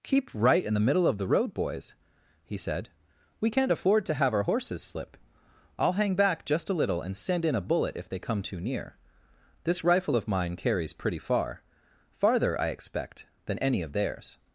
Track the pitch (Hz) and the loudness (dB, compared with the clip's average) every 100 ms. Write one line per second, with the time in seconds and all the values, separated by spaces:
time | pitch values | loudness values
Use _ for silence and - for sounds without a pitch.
0 | - 269 - 110 117 - 104 107 110 170 | 2 0 0 2 4 4 2 2 4 4
1 | 170 101 98 160 240 - 78 73 - - | 2 0 2 2 0 -2 -2 -2 -8 -16
2 | _ _ _ _ _ 101 - 80 113 _ | _ _ _ _ _ -4 -2 -4 -6 _
3 | _ _ _ _ 226 247 262 - 185 214 | _ _ _ _ -2 0 0 2 4 2
4 | 202 135 135 107 104 233 - 85 - - | 2 0 2 2 2 0 -2 -6 -6 -6
5 | - - - _ _ _ _ - 147 185 | -10 -14 -20 _ _ _ _ -2 0 0
6 | 208 185 202 170 - 160 - 180 117 85 | 0 2 2 0 -2 -2 0 0 0 0
7 | 80 95 - 175 160 117 90 165 95 - | -2 -4 -2 0 2 0 0 0 0 -4
8 | - 95 - 107 - 87 98 123 - - | -6 -6 -2 -4 -4 -6 -4 -4 -8 -16
9 | _ _ _ _ _ _ - 175 165 180 | _ _ _ _ _ _ -4 0 2 2
10 | 165 123 101 95 87 87 127 101 80 - | 2 -2 0 0 0 -2 0 0 -2 -4
11 | 113 85 - 123 65 - _ _ _ _ | -4 -4 -2 0 0 -8 _ _ _ _
12 | _ _ 208 247 107 - 82 69 - 85 | _ _ 2 2 0 0 -2 -4 -6 -6
13 | 69 - - _ - 98 135 113 78 101 | -8 -14 -20 _ -8 -2 0 0 -2 -2
14 | 95 - - - _ | -2 -4 -14 -18 _